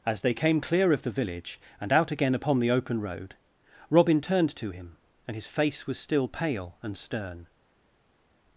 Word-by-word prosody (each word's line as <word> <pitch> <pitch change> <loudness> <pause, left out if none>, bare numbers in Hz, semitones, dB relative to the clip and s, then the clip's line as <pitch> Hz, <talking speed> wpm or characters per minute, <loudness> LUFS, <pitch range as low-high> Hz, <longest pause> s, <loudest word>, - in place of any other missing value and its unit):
As 110 -3 -1
they 125 - +2
came 160 +5 +2
clear 175 +3 +3
of 150 - +1
the - - -3
village 90 -10 -5 0.2
and 105 - -1
out 160 0 +5
again 140 -3 +1
upon 135 +1 +1
the 120 0 +2
open 120 -2 0
road, 100 -2 -9 0.5
Robin 165 0 +6
turned 160 -1 +1
to 110 -4 -7
him, 90 -3 -16 0.3
and 120 - -7
his 110 - -8
face 150 -2 -1
was 130 - -5
still 140 -4 0
pale 115 - -5
and 105 -4 -8
stern. 90 -6 -7
125 Hz, 180 wpm, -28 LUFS, 105-150 Hz, 0.5 s, Robin